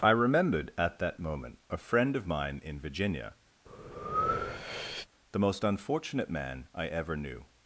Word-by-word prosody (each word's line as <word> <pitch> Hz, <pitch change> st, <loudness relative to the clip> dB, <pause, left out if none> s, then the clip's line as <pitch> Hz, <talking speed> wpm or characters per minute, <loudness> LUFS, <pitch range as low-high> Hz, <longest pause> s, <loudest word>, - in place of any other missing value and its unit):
I 110 Hz, -, +11 dB
remembered 125 Hz, +10 st, +6 dB
at 85 Hz, 0 st, +2 dB
that -, -, -2 dB
moment 75 Hz, -6 st, -6 dB
a -, -, -2 dB
friend 125 Hz, +4 st, +4 dB
of 135 Hz, -, -1 dB
mine 70 Hz, -4 st, -2 dB
in 75 Hz, -2 st, -8 dB
Virginia, 85 Hz, +7 st, -2 dB, 1.9 s
the -, -, -3 dB
most 100 Hz, -1 st, +3 dB
unfortunate 135 Hz, +8 st, 0 dB
man 65 Hz, -5 st, -5 dB
I -, -, -2 dB
ever 80 Hz, -1 st, -2 dB
knew. 70 Hz, -4 st, -8 dB
85 Hz, 140 wpm, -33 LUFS, 75-115 Hz, 1.9 s, I